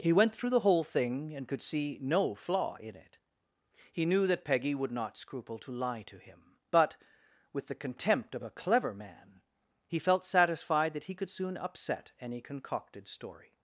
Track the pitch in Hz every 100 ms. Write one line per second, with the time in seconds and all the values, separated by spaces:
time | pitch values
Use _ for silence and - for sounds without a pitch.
0 | 165 170 220 - 247 247 196 170 156 147
1 | 123 131 156 147 127 135 - 151 147 -
2 | 135 170 156 104 - 185 131 - 110 92
3 | - _ _ _ _ _ _ _ - -
4 | 165 190 190 175 - 131 143 143 135 120
5 | 110 - - 131 113 113 - 123 127 117
6 | 104 95 - 113 _ _ _ 170 151 -
7 | _ _ _ _ _ 143 - 135 127 123
8 | 202 165 - - 113 - - 240 147 101
9 | 101 85 - 95 _ _ _ _ _ 165
10 | 185 185 - 185 175 160 - 151 160 151
11 | - 185 190 - 185 185 175 - - 123
12 | - _ 123 120 - 139 - 117 - 104
13 | 98 - 110 80 - _